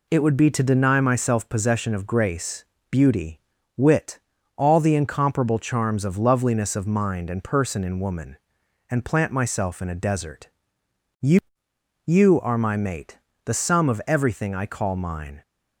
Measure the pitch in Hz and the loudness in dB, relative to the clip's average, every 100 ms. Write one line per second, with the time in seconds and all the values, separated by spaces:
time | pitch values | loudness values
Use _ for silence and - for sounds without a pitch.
0 | _ 165 151 135 151 143 131 131 135 135 | _ 0 2 4 2 4 2 4 4 4
1 | 131 123 - 120 - 113 113 117 120 104 | 2 0 0 -2 -2 -2 0 0 -2 -6
2 | 98 117 104 87 - - _ _ _ 127 | -2 0 0 -2 -8 -12 _ _ _ 2
3 | 139 98 80 80 _ _ _ - 143 139 | 4 2 -4 -12 _ _ _ 0 2 2
4 | - - _ _ _ - 143 165 156 147 | 0 -20 _ _ _ -2 2 4 4 2
5 | 143 - 143 139 117 113 - 120 110 107 | 0 0 0 0 0 -2 -2 -2 -2 -2
6 | 98 92 117 127 123 113 101 107 98 107 | -4 0 2 2 2 0 -2 -4 -2 -2
7 | 101 90 85 90 - 139 123 104 92 92 | -2 -4 -6 -8 -2 -2 -2 -4 -4 -4
8 | 98 85 67 69 _ _ _ _ _ 123 | -4 -6 -10 -18 _ _ _ _ _ -6
9 | - 160 160 131 120 - 92 - 90 90 | -2 -2 0 -2 -2 -2 -4 -4 -8 -4
10 | 101 98 82 67 - _ _ _ _ _ | -2 -2 -6 -16 -20 _ _ _ _ _
11 | _ _ 131 185 _ _ _ _ _ _ | _ _ 2 2 _ _ _ _ _ _
12 | - 175 202 160 120 117 113 104 101 82 | 0 4 6 4 2 0 0 0 -2 -6
13 | - - _ _ - 117 - 175 156 107 | -12 -20 _ _ -6 -4 0 2 2 -2
14 | - 156 139 - 101 95 104 - 101 92 | -2 0 0 -2 -6 -6 -8 -4 -4 -2
15 | 90 80 71 73 _ _ _ _ | -4 -6 -10 -16 _ _ _ _